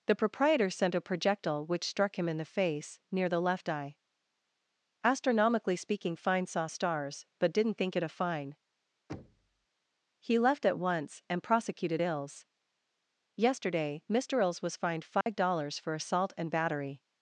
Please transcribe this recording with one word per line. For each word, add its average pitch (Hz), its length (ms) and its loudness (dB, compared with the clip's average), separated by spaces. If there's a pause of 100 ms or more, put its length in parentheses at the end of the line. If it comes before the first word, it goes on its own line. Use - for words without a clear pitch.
The 214 80 6
proprietor 254 540 2
sent 180 260 0
a 175 60 0
projectile 165 640 -2
which 170 180 -2
struck - 340 -2
him 175 100 0
in 160 100 -2
the 156 80 -4
face, 156 540 -2 (120)
near 185 180 0
the 170 120 2
left 180 280 0
eye. 147 300 -6 (1040)
Astronomically 226 720 4
speaking, 180 400 -4
Fine 185 320 0
saw 165 200 -4
stars, 151 600 -4 (120)
but 170 140 2
didn't 214 220 2
think 185 220 -2
it 175 60 2
a 160 60 -2
fine. 156 480 -4 (1600)
He 233 180 2
left 262 260 2
at 185 140 2
once 170 500 -2
and 175 140 0
prosecuted 175 600 0
Ills. 151 460 -4 (880)
Yesterday 170 720 0
Mister 254 320 0
Ills 175 220 0
was 175 140 -4
fined 165 280 -2
five 202 300 -2
dollars 170 440 0
for 160 160 -4
assault 180 420 -2
and 170 140 -4
battery. 147 520 -2 (200)